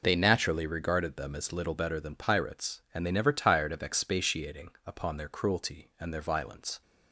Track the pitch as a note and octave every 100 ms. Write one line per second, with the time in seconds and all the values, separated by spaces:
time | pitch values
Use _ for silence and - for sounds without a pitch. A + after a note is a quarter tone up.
0 | F#2 F2 G2 A2 - D#2+ D#2 E2 E2 F2+
1 | E2+ C#2 C#2+ C#2 - F2 E2 D#2 E2 D#2+
2 | D2+ D2 - G#2 C#2+ - - - _ E2+
3 | F2 F#2+ B2 C#3+ G#2+ E2 D#2 E2 C#2+ -
4 | - F#2 - D#2+ D2 - - - - -
5 | F2 D2+ D2 - G#2 F2+ - D2 - _
6 | F2 D#2+ D2+ D#2 A#1+ - - - _ _
7 | _